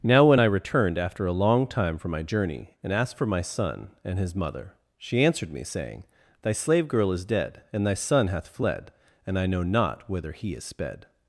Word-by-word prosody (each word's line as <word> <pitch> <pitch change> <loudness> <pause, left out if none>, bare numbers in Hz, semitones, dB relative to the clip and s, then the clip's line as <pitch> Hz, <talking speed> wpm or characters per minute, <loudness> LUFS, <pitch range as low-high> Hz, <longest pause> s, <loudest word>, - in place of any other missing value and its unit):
Now 130 +5 +9
when 140 -4 +9
I 115 - +8
returned 95 -3 +2
after 90 +2 -3
a 90 - 0
long 115 +8 +4
time 85 -9 -1
from 85 - -7
my 80 0 -4
journey 95 -2 -4
and 95 - -4
asked 125 +3 0
for - - 0
my 95 -4 0
son - - -5
and 90 +1 -5
his 90 -3 -3
mother, 95 - -6 0.2
she 125 +3 +1
answered 160 - +2
me, 70 - -9
saying - - -8 0.4
"Thy 110 - 0
slave 160 +7 +3
girl 110 -8 +2
is 90 0 -4
dead, - - -2
and 105 -1 0
thy 100 -1 +1
son 100 +3 +3
hath 90 -3 -5
fled - - -4 0.4
and 95 0 -2
I 95 - +1
know 95 -1 0
not 110 +4 0
whither 85 -5 -5
he - - -7
is - - -11
sped." - - -9
100 Hz, 220 wpm, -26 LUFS, 90-120 Hz, 0.4 s, Now